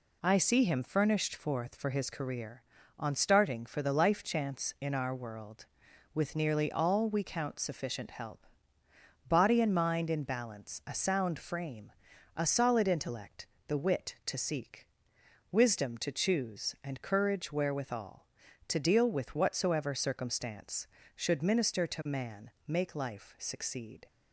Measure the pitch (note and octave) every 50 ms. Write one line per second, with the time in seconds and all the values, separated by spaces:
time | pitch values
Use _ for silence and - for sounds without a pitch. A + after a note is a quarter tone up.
0 | _ _ _ _ - F3+ G3 F#3+ - - A#3 B3+ B3+ F3+ D3+ B2+ C3 - - G3
1 | G3+ G#3+ G#3+ F#3+ - - - - - D3+ C#3+ B2 A#2+ B2 - - - C#3 B2+ C#3+
2 | B2+ - - - C#3 B2+ B2+ A#2+ A2+ G#2+ A#2+ B2 _ _ _ - - _ _ -
3 | D3 D3 C#3+ - - - G3 G3+ G#3 D#3 B2+ A2+ A#2 - - D3+ C3+ C#3 C#3 D3
4 | E3 G#3 G#3 - - - - D#3+ C#3 C#3 C3+ - - - - _ C#3+ C#3+ C#3 C3+
5 | B2+ B2+ C3 B2+ B2+ A#2 A2 A2 G#2+ G#2 G#2+ - - _ _ _ _ - - -
6 | _ _ _ D#3 D3+ - - D#3 D#3 D#3 D#3 D3+ D3+ - - - D#3+ F3 G3 G#3+
7 | A3+ A3 G#3 G#3 F#3+ - - E3+ D3+ C#3+ - - - - C3+ - - B2+ - -
8 | A#2 - - - A#2+ A2 F#2 _ _ - _ _ _ _ _ _ _ _ _ -
9 | - - _ _ _ - E3+ E3 F#3 G#3+ A#3+ A#3 A#3 G#3+ F#3+ F3 E3 E3+ E3 E3
10 | E3 D#3 D#3+ D3+ C#3 - C3 B2 A#2+ A2+ G#2 G2+ G#2 - - - _ - A#2+ -
11 | - G3 F#3+ G3 F#3+ F3+ E3 - - - F3 E3+ F3 D#3 A#2+ A2 G#2 A2 - _
12 | _ - - - - _ _ D#3+ E3+ - - - A#3+ B3 B3 A#3 G#3 F#3+ F3+ D3+
13 | - B2+ A#2+ A2 G2+ - _ - - _ _ _ _ - D3+ C#3+ D3 F#3+ F3 -
14 | _ - - _ _ - - C#3 - - D#3+ C3 - _ - - - _ _ _
15 | _ _ _ _ _ - _ _ _ _ - G#3 B3 A#3 - - D3 B2 A#2 A#2
16 | - C#3+ C3+ - - F#3+ F#3 D3+ B2+ A2+ G#2+ - - - - _ - C#3+ C3+ -
17 | - - F#3+ G3 G3+ G3+ G3+ F#3 - - D3 D3 D3 C#3+ C#3+ C#3+ C3+ - B2 A2+
18 | G2+ F#2 - - _ _ _ _ - - - _ - - - E3 C3 E3 G3 A3+
19 | A#3+ A#3+ F#3 C#3 B2 - - D3 F3+ - - - - F3+ E3 D#3 C#3+ C#3+ C3+ -
20 | - C#3 C3 - B2+ A#2+ - - - A#2 G#2+ G2 - - - - - _ _ -
21 | - - _ - - - E3+ C#3 D3+ F#3+ A3 A#3+ G#3+ - - F#3 F3 D#3+ - -
22 | D3+ D3 C#3+ C3+ B2 A#2 G#2+ G2+ A2 A#2 _ _ _ - D#3 F3 F#3 F3+ - D3+
23 | C3+ B2 G#2 G2+ - - - _ - - - - - - - B2+ A#2 G#2+ B2 -
24 | - _ _ _ _ _